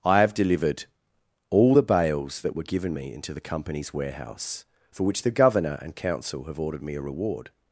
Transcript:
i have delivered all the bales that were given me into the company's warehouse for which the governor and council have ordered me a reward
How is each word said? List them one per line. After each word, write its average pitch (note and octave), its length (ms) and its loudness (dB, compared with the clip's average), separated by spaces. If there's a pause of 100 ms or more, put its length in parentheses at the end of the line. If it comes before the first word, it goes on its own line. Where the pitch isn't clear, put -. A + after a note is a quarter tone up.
i F#2+ 180 6
have G#2+ 120 4
delivered E2 520 0 (640)
all A#2+ 240 6
the C#3 100 8
bales D#2 580 0
that - 140 -4
were D#2+ 80 -4
given F2+ 320 -2
me C2+ 200 -8
into D2 200 -10
the C#2 80 -8
company's D2+ 520 -6
warehouse C#2 720 -8 (260)
for F#2+ 140 -4
which G2 180 -2
the A#2+ 80 2
governor G#2 500 4
and D#2+ 140 -12
council C#2+ 480 -6
have D2+ 160 -10
ordered D2+ 240 -4
me D2 120 -6
a C#2+ 60 -6
reward C#2+ 480 -6 (220)